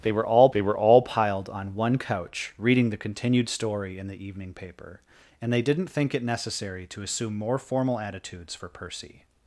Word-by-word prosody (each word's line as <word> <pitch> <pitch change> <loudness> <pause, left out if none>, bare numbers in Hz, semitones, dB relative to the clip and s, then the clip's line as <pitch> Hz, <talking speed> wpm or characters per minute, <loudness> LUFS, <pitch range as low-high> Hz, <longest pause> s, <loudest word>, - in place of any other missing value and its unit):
They 110 - 0
were 110 +1 0
all 125 +4 +8
they 105 - 0
were 105 +1 0
all 115 +4 +8
piled 105 -6 -2
on 100 -1 -9
one 115 +4 +1
couch, 115 -8 -6
reading 120 +2 +3
the 105 - -6
continued 120 +4 -1
story 100 -5 -4
in 95 0 -11
the 95 -1 -13
evening 100 -1 -13
paper, 90 -1 -17 0.4
and 115 +1 -3
they 120 0 +2
didn't 150 +8 -1
think 145 -3 -2
it 140 -4 -2
necessary 115 -5 -5
to 100 - -13
assume 105 +2 -4
more 115 +5 -2
formal 130 -2 -2
attitudes 95 -5 -11
for - - -14
Percy. - - -13
110 Hz, 195 wpm, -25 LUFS, 100-120 Hz, 0.4 s, all